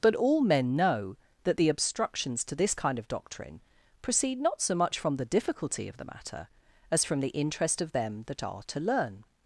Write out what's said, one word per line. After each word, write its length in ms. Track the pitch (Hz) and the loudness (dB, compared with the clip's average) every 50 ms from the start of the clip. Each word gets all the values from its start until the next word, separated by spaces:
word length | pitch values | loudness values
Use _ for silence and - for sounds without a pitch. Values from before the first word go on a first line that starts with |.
But 140 | - 220 - | 6 6 6
all 260 | - 226 262 302 320 | 6 4 4 6 6
men 340 | 277 202 156 135 127 123 131 | 6 6 6 4 4 2 2
know, 400 | 151 180 185 139 107 101 95 - _ _ _ _ _ _ | 4 4 2 2 0 -4 -8 -10 _ _ _ _ _ _
that 140 | 185 170 | 0 2
the 120 | - 165 156 | 4 4 4
obstructions 760 | 151 - - - - - 226 - - - - 139 120 117 - | 4 2 -2 -2 0 -2 -4 -2 -2 -6 -4 -4 -4 -4 -4
to 100 | - 175 | -6 -2
this 180 | 160 185 208 - | 0 0 0 0
kind 260 | - - 143 131 117 | 0 -2 -2 -2 -2
of 80 | 110 | -6
doctrine, 540 | _ 123 - _ - - - - - 76 - _ _ _ _ _ _ _ _ | _ -8 -8 _ -12 -14 -14 -14 -14 -14 -20 _ _ _ _ _ _ _ _
proceed 380 | - - 247 - - 262 262 254 | -4 0 0 2 2 0 -2 0
not 220 | 285 339 - - | 0 0 0 0
so 140 | - - 233 | -2 0 2
much 240 | 175 175 - - - | 2 2 0 0 -2
from 180 | - 156 143 | -2 -2 0
the 80 | 135 127 | 0 -2
difficulty 640 | - - 214 - - - - 165 143 - - 101 | 2 0 2 2 0 -4 -4 -4 -6 -4 -6 -6
of 100 | 98 - | -8 -8
the 80 | - - | -12 -12
matter, 420 | - - - - - - - 82 - _ _ _ _ _ _ _ - | -12 -12 -14 -14 -12 -12 -12 -12 -14 _ _ _ _ _ _ _ -2
as 140 | 165 160 - | 0 0 2
from 140 | - 160 139 | 0 0 0
the 100 | 135 131 | 0 -2
interest 520 | - 151 147 151 - - 170 160 - - | -2 -2 -2 -2 0 -2 -2 -2 0 -2
of 120 | 175 156 | -4 -2
them 320 | - 131 113 110 104 107 113 | 0 -2 -2 -2 -4 -8 -8
that 160 | - 143 - - | -10 -8 -6 -6
are 200 | 95 95 98 107 | -6 -8 -8 -12
to 120 | - - 143 | -8 -6 -4
learn. 440 | 160 - 277 269 156 113 95 98 110 _ _ _ _ | -2 0 0 0 -2 -4 -6 -14 -20 _ _ _ _